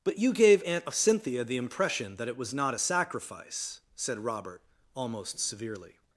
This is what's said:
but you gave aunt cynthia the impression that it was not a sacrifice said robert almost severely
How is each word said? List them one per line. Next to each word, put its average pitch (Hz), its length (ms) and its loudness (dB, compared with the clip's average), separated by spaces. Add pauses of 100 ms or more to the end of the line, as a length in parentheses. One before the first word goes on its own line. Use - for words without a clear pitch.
but - 140 0
you 233 160 4
gave 208 320 8
aunt 170 180 -2 (100)
cynthia 151 500 2
the 123 140 -2
impression 123 580 -2
that 117 120 -6
it 120 100 -6
was 120 160 -6
not 139 200 0
a 110 60 -4
sacrifice - 1000 -4 (160)
said 113 240 -6
robert 104 420 -6 (320)
almost 113 460 -6
severely 107 580 -8 (180)